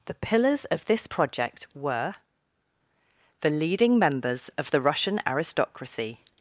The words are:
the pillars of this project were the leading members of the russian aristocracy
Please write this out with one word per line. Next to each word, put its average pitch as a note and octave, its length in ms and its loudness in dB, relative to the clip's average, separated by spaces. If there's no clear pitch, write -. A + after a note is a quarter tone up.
the - 100 -8
pillars C4 500 2
of - 200 -2
this - 220 0
project - 680 -2
were C#3 400 -2
the D#3 100 0
leading F#3+ 480 2
members C3 500 0
of D3 120 -6
the C#3+ 100 4
russian D#3 460 0
aristocracy B2+ 960 -4